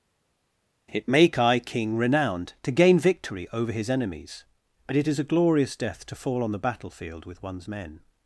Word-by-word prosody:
"It 105 - -6
make 155 +4 +5
I 120 0 +4
king 115 -2 -4
renowned 120 -8 0
to 140 - -4
gain 180 +5 +7
victory 160 - -1
over 115 0 -3
his 115 +2 -5
enemies, 120 - -5 0.4
but 135 - -5
it 145 0 +2
is 155 -1 -1
a 145 - -5
glorious 160 -6 +2
death - - -7
to - - -12
fall 125 -2 -4
on 110 -3 -3
the 100 +1 -6
battlefield 90 -8 -8
with 90 0 -17
one's 95 -1 -12
men." 100 -7 -12
120 Hz, 180 wpm, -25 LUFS, 100-145 Hz, 0.4 s, gain